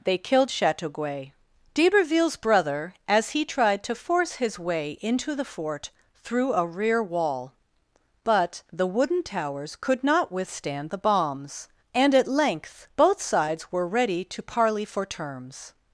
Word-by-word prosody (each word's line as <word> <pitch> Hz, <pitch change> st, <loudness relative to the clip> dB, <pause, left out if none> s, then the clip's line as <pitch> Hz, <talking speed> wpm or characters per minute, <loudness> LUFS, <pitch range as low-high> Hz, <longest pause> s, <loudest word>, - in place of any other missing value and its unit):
They 185 Hz, -1 st, +2 dB
killed 260 Hz, +7 st, +3 dB
Chateauguay, 150 Hz, -, -2 dB, 0.4 s
d'Iberville's 330 Hz, -2 st, +4 dB
brother, 175 Hz, -6 st, +1 dB
as 215 Hz, +2 st, +3 dB
he 305 Hz, 0 st, 0 dB
tried 210 Hz, -9 st, +1 dB
to 235 Hz, -, -3 dB
force 345 Hz, +8 st, 0 dB
his 230 Hz, -7 st, -3 dB
way 165 Hz, -4 st, -4 dB
into 255 Hz, +7 st, -2 dB
the 280 Hz, -, -3 dB
fort 155 Hz, -, -7 dB, 0.3 s
through 250 Hz, +2 st, -1 dB
a 175 Hz, -, +2 dB
rear 220 Hz, +7 st, 0 dB
wall. 155 Hz, -, -3 dB, 0.7 s
But 195 Hz, -6 st, +2 dB
the 185 Hz, +2 st, 0 dB
wooden 280 Hz, -, +1 dB
towers 150 Hz, -, -6 dB
could 260 Hz, -1 st, -1 dB
not 305 Hz, -, +3 dB
withstand 155 Hz, -5 st, -6 dB
the 200 Hz, -, -6 dB
bombs, 155 Hz, -9 st, -1 dB, 0.3 s
and 270 Hz, +3 st, +5 dB
at 260 Hz, -2 st, +6 dB
length 265 Hz, -, -1 dB
both 355 Hz, +7 st, +5 dB
sides 160 Hz, -, -1 dB
were 180 Hz, 0 st, -1 dB
ready 190 Hz, -4 st, 0 dB
to 215 Hz, -, -10 dB
parley 220 Hz, -3 st, +1 dB
for 200 Hz, -1 st, -4 dB
terms. 135 Hz, -7 st, -11 dB
200 Hz, 145 wpm, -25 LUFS, 160-260 Hz, 0.7 s, at